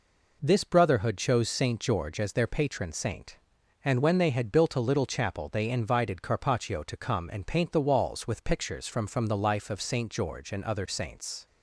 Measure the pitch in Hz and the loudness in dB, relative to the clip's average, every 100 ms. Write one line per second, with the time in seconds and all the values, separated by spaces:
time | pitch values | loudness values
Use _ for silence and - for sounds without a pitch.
0 | _ _ _ _ 139 196 - 175 170 120 | _ _ _ _ 2 2 6 6 6 4
1 | 113 98 - 123 113 - 131 113 - 98 | 2 0 2 2 2 0 0 0 0 0
2 | 76 - 104 - 117 - 147 - 87 - | 0 -4 -2 0 0 0 -2 -2 -6 -4
3 | 117 - - - _ _ _ _ 143 123 | -6 -6 -14 -20 _ _ _ _ 0 4
4 | 151 180 170 127 113 156 165 139 117 143 | 4 4 2 2 2 4 4 2 2 0
5 | 127 - 107 - 76 110 110 123 104 120 | 0 -2 -2 -4 -4 -2 0 -2 0 0
6 | 113 90 - 113 147 120 - 90 76 - | 0 -6 -2 -2 0 -2 -2 -6 -6 -8
7 | - 101 85 104 90 160 175 165 139 131 | -4 -4 -4 -8 -2 -2 2 2 4 2
8 | 82 57 - 110 - 170 - 67 - 123 | 2 -4 -6 -4 0 -2 -2 -8 -6 -4
9 | 104 131 110 104 104 104 - 104 - 123 | -2 -2 -2 0 0 0 -4 -8 -4 -4
10 | 113 - 87 65 76 98 104 104 92 - | -4 -4 -4 -4 -8 -6 -4 -4 -4 -6
11 | 85 - - - - _ | -8 -8 -12 -12 -16 _